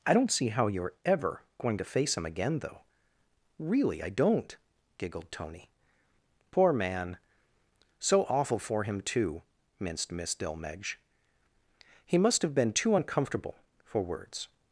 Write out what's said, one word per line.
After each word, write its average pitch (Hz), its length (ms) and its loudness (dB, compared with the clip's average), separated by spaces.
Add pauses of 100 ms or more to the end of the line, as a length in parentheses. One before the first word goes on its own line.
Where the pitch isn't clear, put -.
"I 151 80 4
don't 240 180 4
see 123 180 0
how 110 180 2
you're 92 260 -4 (120)
ever 160 380 0 (160)
going 110 180 0
to 95 60 -4
face 135 320 -2
him 82 100 -4
again, 90 340 -2
though - 220 -10 (760)
really 156 420 0
I 85 80 -6
don't," 160 460 2 (420)
giggled 85 320 -8
Tony. - 400 -12 (800)
"Poor 185 220 6
man! 92 460 -2 (800)
so - 260 2
awful 135 340 0
for 107 260 -2
him, 101 180 -4
too," 85 400 -2 (360)
minced 85 320 -6
Miss 85 240 -6
Delmege. 80 640 -8 (1080)
"He 175 120 2
must 220 240 4
have 151 120 0
been 120 180 4
too 220 240 2
uncomfortable - 640 0 (260)
for - 180 -2
words." - 460 -8 (240)